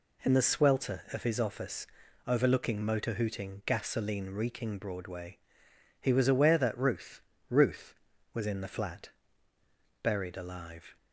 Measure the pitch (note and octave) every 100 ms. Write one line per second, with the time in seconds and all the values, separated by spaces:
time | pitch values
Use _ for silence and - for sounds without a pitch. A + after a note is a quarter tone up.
0 | _ _ - C3 - - C#3+ C3+ - F#2
1 | - A2+ B2 A2 G#2+ - - - - -
2 | - _ - B2 B2 B2+ - G#2+ G#2+ A2
3 | A#2 G#2 A2+ - G2 G2 - A#2 - -
4 | G#2+ G2+ F#2+ G2 A#2 - A2+ G2+ G2+ F2+
5 | F2+ F2+ F2 - _ _ _ _ _ _
6 | C3+ B2+ B2+ C3 D3+ D#3+ B2 A#2+ C3 F#2
7 | - - _ _ _ B2+ B2 - - _
8 | _ _ _ A#2 G#2 G2 F#2+ - G2 E2+
9 | - _ _ _ _ _ _ _ _ _
10 | A#2 G#2 F#2 F#2 F2+ F2+ E2+ E2 - -
11 | _